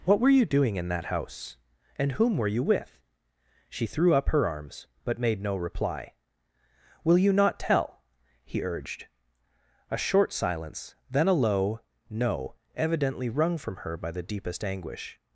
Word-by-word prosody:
What 200 +3 +5
were 260 +4 +5
you 270 -3 +7
doing 140 - +2
in 90 0 -3
that 90 -1 -2
house, - - -6 0.4
and 140 -1 0
whom 225 - +3
were 110 - +1
you 110 +4 0
with?" - - 0 0.7
She - - -3
threw 165 +8 +4
up 135 - +2
her 150 -2 +3
arms, 75 -3 -8 0.2
but 120 0 -2
made 115 -4 +1
no 100 -1 -2
reply. 85 -2 -4 0.9
"Will 170 +2 +6
you 200 +2 +5
not 200 +1 +4
tell?" - - +1 0.4
he - - -4
urged. - - -6 0.9
A - - -1
short 200 +1 +3
silence, 80 -3 -4
then 140 +6 +2
a 190 - +6
low 110 - +1 0.3
"No," 110 - -2 0.2
evidently 140 -6 0
wrung 160 +7 +1
from 95 - -7
her 80 - -6
by 85 0 -6
the 90 +1 -6
deepest 95 -1 -6
anguish. 95 -5 -6
120 Hz, 165 wpm, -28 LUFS, -, 0.9 s, you